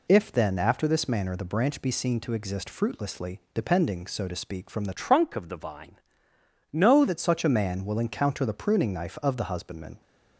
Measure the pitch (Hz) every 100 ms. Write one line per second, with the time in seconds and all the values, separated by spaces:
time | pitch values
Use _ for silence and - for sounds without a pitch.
0 | - 202 - 120 104 95 101 - 151 156
1 | - 113 95 90 90 107 135 - 135 -
2 | 127 120 - 113 101 98 - - 226 -
3 | - - 90 92 _ - - 185 143 87
4 | 87 - 92 87 - 95 - 107 101 -
5 | - 285 339 110 85 85 80 73 78 -
6 | _ _ _ _ _ _ _ 156 196 285
7 | 254 170 - 165 160 117 95 92 95 107
8 | 117 - 143 139 120 104 - 214 117 90
9 | 87 - 143 127 92 87 - 82 - -
10 | _ _ _